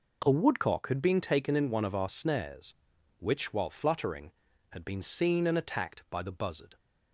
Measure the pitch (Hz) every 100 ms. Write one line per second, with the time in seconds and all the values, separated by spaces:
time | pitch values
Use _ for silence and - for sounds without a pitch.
0 | _ _ 143 139 254 262 - 87 - 135
1 | 170 185 - 143 135 147 143 110 104 98
2 | 95 - - 135 73 65 - - _ _
3 | _ _ 92 143 - 107 85 - 147 160
4 | 101 76 71 _ _ _ _ - 85 98
5 | - - 175 175 170 165 - - 87 -
6 | - 87 92 87 101 80 - - _ _
7 | _